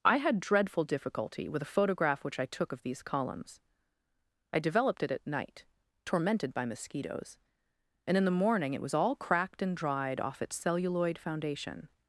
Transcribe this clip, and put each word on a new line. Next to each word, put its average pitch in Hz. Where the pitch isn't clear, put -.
I 226
had 277
dreadful 202
difficulty -
with 151
a 147
photograph 175
which -
I 131
took -
of 127
these 123
columns. -
I 160
developed 185
it 139
at -
night, -
tormented 175
by 123
mosquitoes, -
and 180
in 196
the 180
morning 180
it -
was 139
all 190
cracked -
and 185
dried 135
off -
its -
celluloid 175
foundation. 156